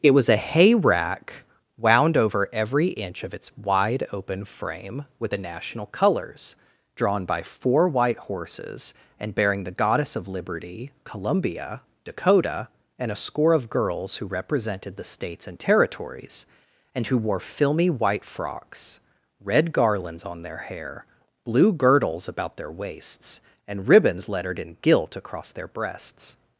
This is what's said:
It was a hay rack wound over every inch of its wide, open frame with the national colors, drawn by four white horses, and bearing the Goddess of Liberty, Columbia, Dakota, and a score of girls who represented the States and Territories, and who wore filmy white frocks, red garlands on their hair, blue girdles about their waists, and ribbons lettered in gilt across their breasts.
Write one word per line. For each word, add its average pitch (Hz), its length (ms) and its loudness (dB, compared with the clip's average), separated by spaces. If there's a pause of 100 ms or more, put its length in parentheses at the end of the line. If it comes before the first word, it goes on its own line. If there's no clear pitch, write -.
It 139 140 8
was 131 140 6
a 110 80 6
hay 180 360 6
rack 92 680 0 (340)
wound 123 400 4
over 104 340 2
every 120 360 0
inch 98 360 -6
of 101 120 -10
its - 200 -14
wide, 104 560 0
open 98 340 -6
frame 98 600 -10 (140)
with 110 140 -2
the 101 60 0
national 95 500 -8
colors, - 680 0 (400)
drawn 101 300 0
by 85 160 -2
four 143 480 2
white 123 300 2
horses, - 760 -8 (260)
and 107 160 -6
bearing 101 280 2
the 92 80 -6
Goddess 117 460 0
of 92 120 -6
Liberty, 92 640 -8 (140)
Columbia, 101 720 -2 (240)
Dakota, 113 640 2 (320)
and 120 100 -4
a 104 60 -4
score 160 380 2
of 123 160 0
girls 92 480 -2
who 107 80 -6
represented 98 720 -4
the 92 80 -10
States - 420 -8
and 90 100 -12
Territories, - 880 0 (480)
and 123 140 -2
who 131 100 2
wore 107 220 2
filmy 156 500 2
white 107 360 0
frocks, - 720 -10 (420)
red 135 300 2
garlands 95 520 0
on 85 180 -8
their 82 160 -10
hair, 80 480 -12 (400)
blue 139 260 6
girdles 127 560 2
about - 300 -6
their 80 140 -8
waists, 85 680 -8 (260)
and 101 220 -6
ribbons 117 400 6
lettered 92 320 -4
in 82 220 -12
gilt 120 340 2
across - 380 -12
their 87 140 -10
breasts. - 680 -10 (240)